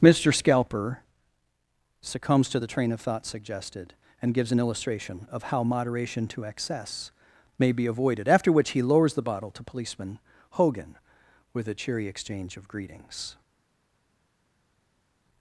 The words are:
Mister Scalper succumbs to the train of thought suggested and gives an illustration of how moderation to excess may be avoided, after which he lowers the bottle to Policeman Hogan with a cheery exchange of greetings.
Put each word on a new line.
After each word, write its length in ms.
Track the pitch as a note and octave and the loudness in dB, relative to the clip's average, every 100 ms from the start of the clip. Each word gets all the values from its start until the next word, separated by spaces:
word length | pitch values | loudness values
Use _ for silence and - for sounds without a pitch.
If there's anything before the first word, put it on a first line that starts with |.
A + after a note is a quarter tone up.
Mister 280 | E3 D#3+ D3+ | 10 8 4
Scalper 680 | - - B2+ A#2+ G#2+ G#2+ C3 _ _ _ _ _ _ _ _ _ _ | 4 4 4 2 -4 -6 -8 _ _ _ _ _ _ _ _ _ _
succumbs 480 | - B2+ - C#3 B2+ | -12 -8 4 4 4
to 100 | C3 | 0
the 100 | A#2 | -2
train 260 | - A#2+ | -2 -2
of 80 | A2+ | -2
thought 240 | - A2+ | -4 -6
suggested 720 | - A2 G#2 G2+ - G2+ F2 _ _ _ | -8 -12 -10 -12 -10 -14 -16 _ _ _
and 120 | B2 | 0
gives 200 | A#2+ A#2 | 0 2
an 60 | B2 | 2
illustration 680 | A#2+ A2 - G#2+ - F2+ G#2+ | 0 -2 -4 -6 -8 -12 -10
of 140 | A#2+ | -10
how 180 | - C3+ | -4 -2
moderation 640 | A#2 B2 A#2+ A#2+ A#2+ B2 A2 | 0 0 -2 -4 -4 -6 -6
to 160 | - | -6
excess 680 | G#2+ - - D3 G#2+ - - _ _ _ _ - | -10 -10 -8 -8 -10 -12 -14 _ _ _ _ 0
may 140 | B2+ | 2
be 120 | A#2+ | 2
avoided, 400 | A#2+ A2 C3 A2+ | -2 0 0 0
after 240 | G#2+ F#3 - | 4 4 6
which 200 | D#3 - | 4 4
he 120 | C3+ | 0
lowers 340 | B2 D3+ D#3+ | 4 4 4
the 60 | - | 0
bottle 300 | A#2 G2 G#2 | -4 -6 -8
to 100 | - | -14
Policeman 580 | B2 B2+ A#2 - F#2+ G#2+ _ _ _ | -12 -10 -10 -8 -10 -10 _ _ _
Hogan 460 | - E3+ A2 D2+ - _ _ _ _ _ | 2 2 2 -12 -20 _ _ _ _ _
with 140 | B2 A2 | -8 -6
a 60 | |
cheery 340 | G2+ - A#2 G2+ | -6 -4 -4 -4
exchange 480 | F#2+ - G2+ F#2 | -8 -10 -8 -8
of 100 | - | -12
greetings. 680 | G2 G#2+ F#2+ D2+ - - - - _ _ _ _ _ _ _ _ _ _ _ _ _ _ _ _ _ _ _ _ | -12 -10 -10 -16 -16 -14 -14 -16 _ _ _ _ _ _ _ _ _ _ _ _ _ _ _ _ _ _ _ _